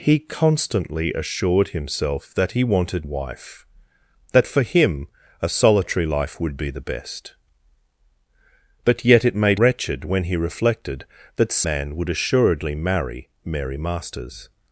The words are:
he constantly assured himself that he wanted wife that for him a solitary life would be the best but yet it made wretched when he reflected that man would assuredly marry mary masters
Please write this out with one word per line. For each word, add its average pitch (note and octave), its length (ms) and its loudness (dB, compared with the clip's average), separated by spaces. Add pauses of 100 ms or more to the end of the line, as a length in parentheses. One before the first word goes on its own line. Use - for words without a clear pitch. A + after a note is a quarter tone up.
he D3+ 160 4
constantly G2 960 -2
assured F#2 640 0
himself C#2+ 560 -4
that F#2+ 200 0
he B2+ 100 0
wanted F2+ 440 0
wife C#2 640 -10 (640)
that B2+ 140 6
for - 160 0
him F#2+ 460 0 (340)
a E2+ 80 -2
solitary G2 560 2
life D2 340 -2
would D2+ 180 -2
be D2 120 -4
the C2+ 200 -10
best - 440 -12 (1500)
but A#2+ 220 2
yet A#2+ 180 8
it G#2 220 2
made G2+ 140 4
wretched F2+ 460 0
when F2+ 200 -2
he F2 120 -2
reflected E2 680 -2 (320)
that - 260 0
man D2 320 -2
would E2 140 -4
assuredly E2+ 640 0
marry D2+ 540 -4 (160)
mary C#2 320 -4
masters D#2 720 -8 (240)